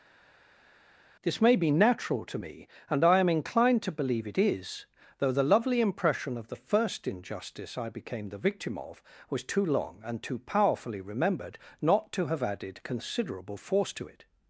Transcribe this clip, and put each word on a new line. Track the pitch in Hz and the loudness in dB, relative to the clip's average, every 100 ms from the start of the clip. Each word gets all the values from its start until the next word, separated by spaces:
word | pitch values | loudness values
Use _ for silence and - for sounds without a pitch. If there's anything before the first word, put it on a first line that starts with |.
| _ _ _ _ _ _ _ - _ - - _ | _ _ _ _ _ _ _ -20 _ -20 -20 _
This | 175 - | -4 4
may | 226 240 | 6 6
be | 160 | 4
natural | 147 220 247 - 127 - | 6 4 4 -2 -4 -2
to | 113 | -8
me, | 82 76 - - - | -8 -12 -18 -20 -2
and | 143 | 4
I | 170 185 | 6 6
am | 180 | 4
inclined | 165 139 226 247 240 | 2 2 2 4 2
to | - | 0
believe | 151 135 117 110 | -4 -2 -2 0
it | 101 | 2
is, | 214 98 92 - - _ - _ | 2 0 -6 -14 -18 _ -20 _
though | 135 | 0
the | 131 | 2
lovely | 135 214 233 247 | 4 4 4 2
impression | 220 190 165 135 - 120 | 2 2 0 0 -4 -8
of | 107 | -8
the | 123 | -12
first | _ 208 226 - - | _ 0 0 -4 -6
injustice | 95 87 95 - - 95 - | -6 -8 -10 -10 -12 -10 -6
I | 113 | -8
became | 110 - 113 104 | -8 -8 -8 -8
the | 101 | -4
victim | 165 202 - 92 | -4 -4 -8 -8
of | 73 82 _ - - | -10 -16 _ -20 -6
was | 131 | -6
too | - 196 | -2 0
long | 185 131 76 101 | 2 0 -2 -10
and | 110 117 | -8 -8
too | - 127 | -6 -8
powerfully | - 208 202 123 127 104 | -2 2 2 0 -6 -8
remembered | 95 110 175 160 90 - - - | -6 -2 0 -2 -6 -14 -20 -4
not | 151 196 - | 2 2 0
to | - 147 | -4 -2
have | 151 | -2
added | 113 98 95 - | -2 -2 -8 -10
considerable | - 120 - - 185 95 90 101 | -8 -6 -4 -4 -4 -6 -8 -12
force | - 196 190 | 0 0 0
to | - - | -6 -12
it. | - - _ | -14 -20 _